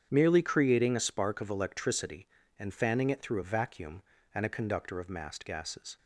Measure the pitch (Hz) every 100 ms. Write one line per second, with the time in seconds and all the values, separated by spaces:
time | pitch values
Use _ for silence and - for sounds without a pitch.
0 | _ 139 160 175 165 160 135 120 120 120
1 | - - 101 104 104 98 95 - - -
2 | - 76 - _ _ _ 104 - 117 117
3 | 135 135 - 110 87 110 120 - 78 87
4 | _ _ _ 104 107 - 107 92 - 90
5 | 90 87 76 - - 82 80 - - -